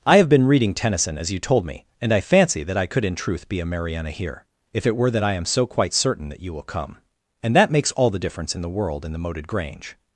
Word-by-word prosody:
I 185 - +8
have 200 -7 +7
been 140 -4 +7
reading 125 -8 +4
Tennyson, 85 -7 -1
as 85 +3 -4
you 95 - -4
told - - +2
me, - - -12 0.2
and 115 -1 -1
I 105 -3 +4
fancy 180 - +4
that 95 - -6
I 95 -2 0
could 95 - -1
in 95 - -2
truth - - -6
be 95 - -5
a 85 - -5
Mariana 85 -2 -5
here, 75 - -9 0.3
if - - -2
it 115 - +2
were 125 +2 +2
that 110 -3 0
I 100 -1 +1
am 90 -3 -5
so 120 +9 +2
quite - - -1
certain 75 -1 +1
that 75 - -15
you 90 -2 -10
will 75 - -11
come; - - -9 0.5
and 115 0 0
that 205 +2 +8
makes 145 -3 +2
all 125 -2 +3
the 100 - -4
difference 85 -3 -5
in 90 - -8
the 85 - -6
world 85 -6 -5
in 80 - -8
the 80 - -8
moated 85 -3 -8
grange. - - -7
95 Hz, 280 wpm, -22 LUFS, 85-120 Hz, 0.5 s, I